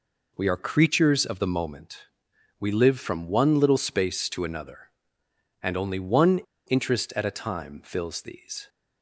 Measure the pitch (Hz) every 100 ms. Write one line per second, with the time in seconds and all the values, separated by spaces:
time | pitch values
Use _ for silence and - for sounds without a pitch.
0 | _ _ _ - 98 90 - 151 156 -
1 | 156 139 - 95 92 87 80 71 - -
2 | - _ _ _ _ _ 101 104 131 131
3 | - 85 85 104 147 151 143 135 - -
4 | 92 - - - 85 80 69 69 - _
5 | _ _ _ _ _ _ 92 90 98 95
6 | 92 123 175 185 - _ _ 131 - 120
7 | - - 104 - 113 90 71 71 - 92
8 | 85 - - - _ - - _ _ _